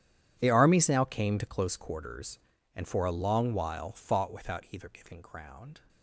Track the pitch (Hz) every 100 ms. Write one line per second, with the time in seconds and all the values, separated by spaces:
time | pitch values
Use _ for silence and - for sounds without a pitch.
0 | _ _ _ _ 123 117 147 180 156 135
1 | 135 - 104 104 110 - 92 - - 78
2 | 69 60 - - _ _ _ - 90 104
3 | 90 87 95 110 120 104 80 80 80 -
4 | - 104 95 - - 87 - 95 - -
5 | - 85 - 82 76 - 127 156 _ _